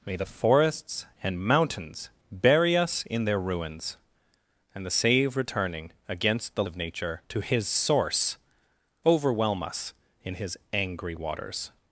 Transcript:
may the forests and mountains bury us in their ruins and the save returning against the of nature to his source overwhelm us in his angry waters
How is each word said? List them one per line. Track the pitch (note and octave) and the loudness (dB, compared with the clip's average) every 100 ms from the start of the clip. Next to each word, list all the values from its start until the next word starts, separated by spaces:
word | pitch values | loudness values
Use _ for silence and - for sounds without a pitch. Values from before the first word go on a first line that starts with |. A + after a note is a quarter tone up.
may | - F#2 | -6 -4
the | |
forests | G2 - A2+ C#3 D#3 D3+ - - - _ | -4 0 6 6 6 0 -10 -12 -14 _
and | F#2+ F2+ | -4 -2
mountains | G2 D3 D#3+ - D#2 - - _ _ | 2 4 2 -2 -10 -14 -16 _ _
bury | F#2 B2+ D3+ E3+ | 4 6 6 4
us | F3 E3+ - - | 2 0 -4 -4
in | A#2 | -2
their | G#2+ G2+ | 0 0
ruins | F#2 F2+ D#2+ D#2 - - _ _ _ _ _ _ _ | 0 -2 -4 -8 -12 -12 _ _ _ _ _ _ _
and | G2 | -10
the | F#2 | -4
save | - A#2 B2+ C3+ C3 | 2 4 4 2 -2
returning | B2 G#2+ F#2 E2 D#2+ - - | -4 -2 -2 -4 -12 -18 -10
against | F2+ G#2+ A2 - | 0 0 0 -2
the | - | -4
of | F#2+ F2 | -4 -4
nature | E2 - F2 E2 _ | -8 -6 -6 -6 _
to | - | -6
his | - B2 G2+ | -2 -2 0
source | - - D3 E2+ - - - _ _ _ _ _ _ | -2 2 2 2 -2 -4 -6 _ _ _ _ _ _
overwhelm | E3 E3 C#3 A2 A2 F#2+ | 2 4 2 2 2 0
us | D#2+ - - _ _ _ | -4 -8 -12 _ _ _
in | - | -10
his | F#2 G2 - _ | -6 -8 -8 _
angry | G#2 F#2 F2 F2+ | -2 -2 -4 -6
waters | E2 D#2+ - G2 - - _ _ | -6 -4 -4 -6 -10 -12 _ _